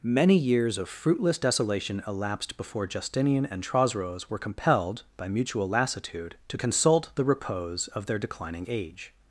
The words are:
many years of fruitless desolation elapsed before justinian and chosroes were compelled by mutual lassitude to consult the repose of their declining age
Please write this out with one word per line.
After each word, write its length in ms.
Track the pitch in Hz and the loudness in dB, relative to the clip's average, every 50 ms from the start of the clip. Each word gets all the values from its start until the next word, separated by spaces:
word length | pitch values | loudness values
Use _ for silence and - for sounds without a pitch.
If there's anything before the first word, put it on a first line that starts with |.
| - | 0
many 320 | 120 120 131 165 185 196 | 2 4 6 8 8 8
years 440 | 180 139 127 123 120 117 117 101 98 | 6 6 4 4 4 4 2 0 -2
of 100 | 92 - | -6 -8
fruitless 480 | - - - 156 175 320 214 170 156 | -10 -2 2 2 2 4 2 0 0
desolation 640 | - - 127 - - 120 104 101 98 - - 101 98 - | 2 2 2 2 2 2 0 0 -2 -2 -4 -6 -4 -4
elapsed 500 | - 101 98 101 101 104 104 - - - | -6 -4 -4 -2 -4 -4 -4 -6 -10 -8
before 300 | - 101 - - 113 101 | -10 -10 -6 -4 -4 -4
justinian 580 | 92 - 98 - - - 131 135 139 139 135 135 | -4 -4 -6 -6 -2 0 2 2 4 4 2 0
and 180 | - 98 92 92 | -2 -4 -8 -6
chosroes 680 | - - 127 131 123 113 104 92 90 90 90 - - | 0 4 4 4 4 2 -2 -4 -4 -6 -10 -8 -8
were 80 | 107 101 | -8 -6
compelled 640 | - 107 98 - - 170 143 104 87 90 107 - - _ _ | -6 -8 -8 0 4 4 4 4 2 -2 -6 -8 -12 _ _
by 120 | - 90 | -10 -6
mutual 420 | 92 98 113 127 - - 110 98 95 | -2 0 0 -2 0 0 -2 0 2
lassitude 680 | 104 117 131 127 - - - - - 85 82 85 - - - | 2 2 2 2 -2 -8 -8 -8 -10 -8 -10 -10 -14 -18 -12
to 100 | - - | -10 -6
consult 540 | - - 120 104 - - 160 160 165 156 - - | -2 -2 0 0 2 2 4 2 2 2 -2 -2
the 100 | - 131 | 0 2
repose 640 | 135 135 - - - 101 92 87 85 87 90 - - | 2 2 0 -2 -6 -6 -4 -4 -6 -6 -6 -6 -6
of 180 | - 107 98 | -6 -8 -4
their 100 | - 113 | -4 -2
declining 480 | 104 110 113 - - 87 82 82 85 90 | -2 -4 -6 -8 -10 -10 -10 -8 -8 -6
age 460 | 113 120 110 92 80 - - - - _ _ _ _ | -4 -4 -4 -4 -6 -10 -16 -18 -18 _ _ _ _